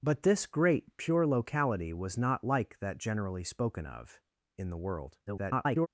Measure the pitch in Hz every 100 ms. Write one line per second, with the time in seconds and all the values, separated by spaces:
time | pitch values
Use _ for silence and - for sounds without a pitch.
0 | 143 147 185 202 - 147 175 143 - -
1 | - 165 156 127 117 147 139 98 82 85
2 | 92 113 123 131 117 135 107 - 98 -
3 | 113 107 98 92 87 - 120 92 73 58
4 | 58 - _ _ _ - 92 82 92 85
5 | 67 _ - 98 98 131 143 127 165